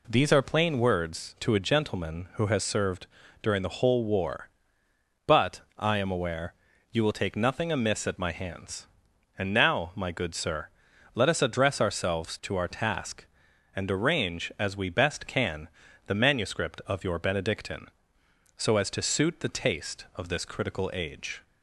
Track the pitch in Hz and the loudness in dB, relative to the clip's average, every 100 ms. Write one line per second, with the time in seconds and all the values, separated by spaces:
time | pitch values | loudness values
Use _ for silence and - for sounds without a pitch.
0 | - 117 147 151 - 151 170 131 123 95 | 2 4 6 6 6 2 2 4 4 4
1 | 82 87 - - - 104 92 147 151 98 | 0 -6 -12 -4 2 2 4 2 2 -4
2 | 80 82 92 - 104 101 - 113 98 90 | -4 -6 -8 -2 2 2 0 0 0 -2
3 | - - - - 110 101 90 - 127 123 | -10 -20 -20 -6 -2 0 -2 0 2 2
4 | 110 104 82 - - _ _ _ _ _ | 2 0 0 -6 -12 _ _ _ _ _
5 | _ _ - 151 92 - _ - 107 104 | _ _ 4 4 4 -4 _ -2 0 2
6 | 98 90 87 82 87 _ _ _ _ 113 | 0 0 -2 -4 -6 _ _ _ _ 2
7 | 107 - 98 104 120 - 170 147 110 104 | 2 2 0 2 0 0 -2 0 0 0
8 | - 90 90 82 92 - - - - _ | -2 -2 -4 -4 -8 -10 -14 -16 -16 _
9 | _ _ _ - 95 107 151 135 87 101 | _ _ _ -6 0 4 4 2 -4 -6
10 | 90 85 90 - 90 78 - _ _ _ | -6 -4 -4 -4 -4 -4 -8 _ _ _
11 | - 104 135 160 131 123 139 - 110 - | -10 2 2 4 0 4 2 4 0 0
12 | 92 82 80 - - 95 87 - 98 82 | -2 -2 -4 -12 -4 -2 -2 -2 -2 -2
13 | - - - _ _ _ _ - 95 95 | -6 -14 -20 _ _ _ _ -6 -2 0
14 | 123 170 92 85 - - 104 98 95 87 | 0 0 -2 -4 -8 -2 -4 -2 -2 2
15 | 147 - - - 110 76 78 _ - - | 2 0 -4 -2 -2 -4 -12 _ -20 -20
16 | - 101 131 139 95 - 82 - - 98 | -4 2 4 2 -2 -4 -6 -6 -6 -4
17 | 95 85 95 98 95 104 - 78 - _ | -2 0 0 0 0 -2 -6 -10 -12 _
18 | _ _ _ _ _ - - 110 98 - | _ _ _ _ _ -4 2 2 2 -2
19 | - - 151 - 120 - 131 80 - - | -2 0 0 0 -6 0 0 0 -6 -12
20 | - - 87 87 - - 98 - 92 92 | -12 -12 -6 -6 -4 -4 -4 -2 -4 -4
21 | 78 - - - _ _ | -6 -8 -12 -12 _ _